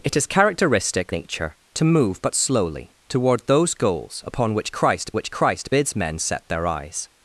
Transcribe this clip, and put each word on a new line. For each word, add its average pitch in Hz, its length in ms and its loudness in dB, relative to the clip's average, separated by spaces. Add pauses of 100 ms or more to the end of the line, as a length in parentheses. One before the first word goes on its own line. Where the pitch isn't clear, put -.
It - 140 0
is 143 80 2
characteristic 165 840 2
nature 82 480 -6 (180)
to - 100 0
move 151 360 4
but - 140 -4
slowly 85 580 -2 (160)
toward 127 380 2
those 160 260 4
goals 85 540 -2
upon 113 280 -2
which - 180 -2
Christ - 420 -2
which 104 180 -4
Christ 120 420 0
bids 139 260 0
men 82 240 -2
set - 300 -6
their 85 180 -2
eyes. 76 440 -6 (140)